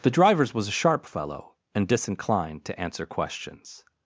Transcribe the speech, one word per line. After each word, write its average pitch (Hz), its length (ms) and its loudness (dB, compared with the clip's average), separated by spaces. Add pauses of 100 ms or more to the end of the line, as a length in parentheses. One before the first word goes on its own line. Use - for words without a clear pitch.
The - 60 6
drivers 165 420 6
was 107 160 -2
a 104 40 -4
sharp - 340 2
fellow, 73 480 -8 (220)
and 101 120 2
disinclined 92 760 -2
to - 140 -10
answer 82 260 -6
questions. - 800 -10 (220)